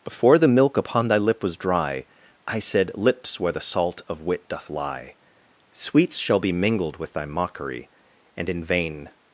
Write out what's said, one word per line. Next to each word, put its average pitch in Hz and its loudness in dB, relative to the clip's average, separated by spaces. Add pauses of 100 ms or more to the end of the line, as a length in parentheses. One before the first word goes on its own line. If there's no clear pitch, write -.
Before 139 6
the 160 6
milk 131 4
upon 117 0
thy 107 4
lip 107 0
was 87 -4
dry, 76 -2 (420)
I 113 -4
said:" 98 0
Lips - 0
where 87 0
the - -6
salt 87 -2
of 78 -8
wit 85 -4
doth - -10
lie, 69 -8 (580)
Sweets - 0
shall 104 2
be 95 0
mingled 92 0
with 78 -10
thy 73 -6
mockery, 73 -6 (460)
And 87 -6
in 87 -4
vain 80 -4 (240)